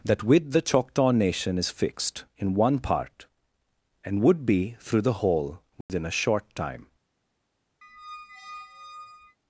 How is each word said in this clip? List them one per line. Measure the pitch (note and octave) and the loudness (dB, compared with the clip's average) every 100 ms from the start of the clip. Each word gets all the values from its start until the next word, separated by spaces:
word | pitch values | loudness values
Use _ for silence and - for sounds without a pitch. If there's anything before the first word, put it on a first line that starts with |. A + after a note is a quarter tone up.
That | A2 G#2+ | 0 0
with | G#2+ D#3+ D3+ | 4 4 4
the | D#3 | -2
Choctaw | - C3+ B2+ - C3 | 2 0 2 2 4
Nation | A#2+ F#2+ - - F2+ | 4 2 0 -2 -2
is | F2 | -4
fixed | - F2 - - - - _ | -2 -4 -2 -8 -8 -20 _
in | G2 | -2
one | F#2+ A#2 C#3 | 2 2 0
part | - D#2+ B1+ _ - _ _ _ _ _ _ _ - | -2 -4 -4 _ -20 _ _ _ _ _ _ _ -6
and | G2+ | 2
would | A#2+ F3 A#2+ | 2 2 2
be | F#2+ G2 A#2+ | 0 0 -8
through | - A2 | -2 0
the | A2+ A2 | 2 0
whole | G2 E2 C#2+ D#2 _ - | 0 0 -2 -10 _ -20
within | - F#2 E2 | -8 -6 -4
a | |
short | - - G#2 _ - | -4 -2 -2 _ -8
time. | D2+ C2 - _ _ _ _ _ _ _ _ _ - C6+ C6+ C6+ C6+ C6+ C6+ C6+ C6+ C6+ C6+ C6+ C6+ C6+ C6+ _ | -8 -10 -20 _ _ _ _ _ _ _ _ _ -20 -20 -18 -18 -18 -20 -18 -18 -18 -20 -20 -20 -20 -20 _ _